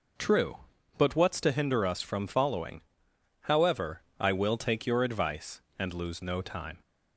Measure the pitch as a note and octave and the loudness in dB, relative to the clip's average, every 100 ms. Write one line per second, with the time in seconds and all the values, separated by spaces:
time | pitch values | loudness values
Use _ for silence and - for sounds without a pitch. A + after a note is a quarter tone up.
0 | _ _ - G#3 E2+ - - _ _ - | _ _ 2 2 2 -6 -20 _ _ 2
1 | C#3+ D3+ F3+ - D#3+ B2+ D3 B2 F#2+ F2+ | 4 6 2 4 0 0 0 2 0 -2
2 | - G2+ G2 B2+ C#3 G2+ E2 - _ _ | -4 -4 -2 0 0 -2 -6 -12 _ _
3 | _ _ _ _ - D3+ F3 B2 D#2+ D#2 | _ _ _ _ 0 4 4 2 -4 -8
4 | _ _ G2 F#2+ G2+ A2+ - A2+ - A#2+ | _ _ 0 2 2 0 0 -2 0 0
5 | B2 G#2+ D#2+ D#2 - - _ - F#2+ F2 | 0 0 -2 -2 -12 -18 _ -6 -6 -4
6 | E2+ E2 F2+ F2+ - F2+ E2 - _ _ | -6 -6 -4 -4 -4 -8 -10 -14 _ _
7 | _ | _